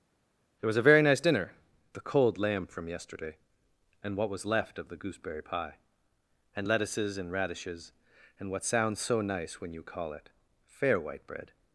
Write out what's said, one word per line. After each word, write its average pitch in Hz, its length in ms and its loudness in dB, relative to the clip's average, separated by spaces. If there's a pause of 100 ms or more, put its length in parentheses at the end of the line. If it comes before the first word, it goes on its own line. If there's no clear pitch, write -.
(600)
There 110 60 -2
was 110 100 2
a 117 60 2
very 151 180 10
nice 143 200 4
dinner, 123 320 2 (420)
the - 80 -10
cold 117 380 2
lamb 101 260 0
from 85 240 -10
yesterday, 82 480 -10 (640)
and 101 140 -4
what 104 140 0
was 95 120 -6
left 104 360 0
of 76 100 -12
the 85 80 -12
gooseberry 82 460 -8
pie, 82 320 -6 (800)
and 101 120 -4
lettuces 104 520 0
and 90 120 -6
radishes, 87 640 -6 (480)
and 98 100 -8
what 95 140 -4
sounds 110 380 2
so 117 180 0
nice 98 400 -4
when 85 140 -10
you 82 80 -12
call 80 320 -8
it - 160 -16 (360)
(fair 131 320 2
white 73 280 -8
bread). - 260 -12 (240)